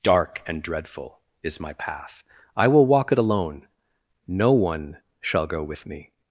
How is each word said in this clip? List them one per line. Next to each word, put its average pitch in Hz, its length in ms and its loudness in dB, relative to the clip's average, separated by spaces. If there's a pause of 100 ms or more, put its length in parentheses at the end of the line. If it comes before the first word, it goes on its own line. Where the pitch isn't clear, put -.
dark 90 420 2
and 80 180 -8
dreadful 78 560 -10 (240)
is 78 160 -4
my 76 140 -10
path! - 500 -12 (340)
I 104 100 4
will 139 200 6
walk 135 240 4
it 131 80 4
alone: 95 480 -2 (600)
no 98 240 2
one 82 460 0 (240)
shall - 240 -2
go 80 180 -6
with 76 220 -12
me. 73 240 -14 (200)